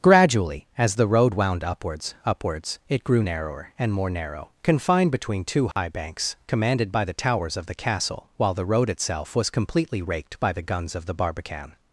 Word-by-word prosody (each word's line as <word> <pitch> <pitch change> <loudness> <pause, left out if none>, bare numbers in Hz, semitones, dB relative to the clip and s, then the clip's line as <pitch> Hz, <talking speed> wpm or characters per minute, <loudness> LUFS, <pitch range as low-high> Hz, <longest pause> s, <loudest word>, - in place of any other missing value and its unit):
Gradually, 120 - +7
as 115 -5 +3
the 120 0 +5
road 115 +4 +5
wound 95 -4 +1
upwards 80 -2 -5
upwards, 80 +1 -3
it 135 -3 0
grew 120 -3 +4
narrower 80 -7 -4
and 115 -3 0
more 95 -2 -1
narrow, 80 -4 -7
confined 180 +2 +4
between 110 -7 -2
two 130 - +1
high 100 -5 -3
banks, 80 -1 -4
commanded 115 0 +1
by 110 +2 +1
the 90 -2 -5
towers 110 - -1
of - - -6
the - - -9
castle, - - -2
while 100 -3 +2
the 90 0 -4
road 110 +5 +3
itself - - -3
was - - +3
completely 130 - -1
raked 85 -3 -6
by - - +1
the 85 - -6
guns 85 -1 -5
of 85 -2 -7
the - - -5
barbican. - - -5
100 Hz, 190 wpm, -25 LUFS, 85-120 Hz, -, Gradually